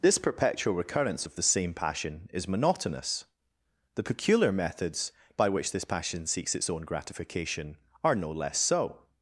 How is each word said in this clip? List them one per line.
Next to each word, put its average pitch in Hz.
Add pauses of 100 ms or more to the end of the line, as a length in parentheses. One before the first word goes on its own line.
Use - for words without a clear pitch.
This 185
perpetual -
recurrence 92
of -
the 87
same 87
passion 78
is 90
monotonous; 95 (720)
the 110
peculiar 196
methods 87 (260)
by 107
which 95
this 95
passion 87
seeks -
its -
own 82
gratification 80 (260)
are 156
no 85
less 78
so. - (140)